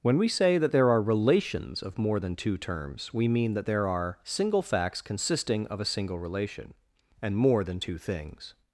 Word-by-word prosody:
When 120 Hz, +3 st, +4 dB
we 220 Hz, -, +4 dB
say 185 Hz, -5 st, +4 dB
that 155 Hz, -3 st, +2 dB
there 130 Hz, -3 st, +6 dB
are 115 Hz, -1 st, +6 dB
relations 110 Hz, -, +1 dB
of 95 Hz, +1 st, -10 dB
more 105 Hz, -1 st, +1 dB
than 90 Hz, -3 st, -5 dB
two 100 Hz, +2 st, -2 dB
terms, 75 Hz, -7 st, -8 dB
we 115 Hz, +1 st, +1 dB
mean 115 Hz, -1 st, +2 dB
that 105 Hz, -1 st, -4 dB
there 105 Hz, -2 st, +1 dB
are 90 Hz, -1 st, -3 dB
single 200 Hz, 0 st, +1 dB
facts 90 Hz, -, -2 dB
consisting 105 Hz, -, -1 dB
of 105 Hz, 0 st, -7 dB
a 105 Hz, -, -4 dB
single 95 Hz, -4 st, -2 dB
relation 100 Hz, +4 st, -6 dB, 0.5 s
and 105 Hz, -2 st, -2 dB
more 115 Hz, -3 st, +4 dB
than 90 Hz, +1 st, -7 dB
two 90 Hz, -2 st, -5 dB
things. 85 Hz, -4 st, -9 dB
105 Hz, 200 wpm, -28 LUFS, 95-120 Hz, 0.5 s, there